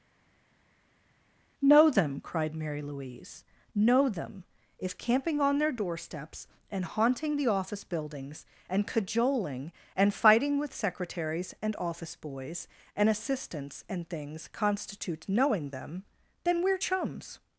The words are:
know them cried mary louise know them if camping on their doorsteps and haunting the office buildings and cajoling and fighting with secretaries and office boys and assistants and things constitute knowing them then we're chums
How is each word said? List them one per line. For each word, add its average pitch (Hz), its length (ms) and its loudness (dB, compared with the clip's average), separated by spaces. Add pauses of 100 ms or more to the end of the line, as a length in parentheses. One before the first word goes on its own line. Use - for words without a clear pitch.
(1600)
know 294 280 10
them 151 320 2
cried 156 340 -2
mary 151 280 -4
louise 139 600 -10 (300)
know 247 360 6
them 175 360 -6 (320)
if - 200 -4
camping 285 440 0
on 285 160 2
their 302 140 2
doorsteps 175 760 -6 (220)
and 190 160 -2
haunting 254 520 0
the 285 100 0
office 196 360 -2
buildings 151 640 -6 (240)
and 196 200 0
cajoling 196 840 0 (240)
and 202 200 4
fighting 254 440 6
with 285 140 -4
secretaries 170 880 -4
and 214 160 -2
office 170 400 -6
boys 135 520 -8 (280)
and 214 120 4
assistants 202 800 -4
and 170 220 -6
things 151 400 -8
constitute - 800 -4
knowing 202 400 2
them 139 360 -8 (400)
then 349 180 2
we're 381 160 2
chums 349 640 -4 (180)